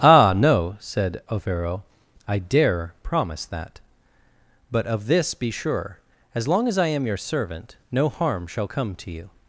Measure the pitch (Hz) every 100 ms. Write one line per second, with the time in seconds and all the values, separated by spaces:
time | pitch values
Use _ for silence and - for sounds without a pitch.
0 | 151 160 104 92 147 110 85 104 - -
1 | 95 87 - 107 - 87 85 92 - _
2 | _ _ - 101 90 139 139 87 82 -
3 | - 165 98 78 - 82 82 - _ _
4 | _ _ _ _ _ _ _ 120 107 110
5 | 104 175 156 - 120 - 160 110 82 -
6 | _ _ _ 120 117 190 247 190 165 147
7 | 123 98 - 151 92 82 - - _ 123
8 | 135 - 165 95 87 - 101 - 113 90
9 | - 82 92 _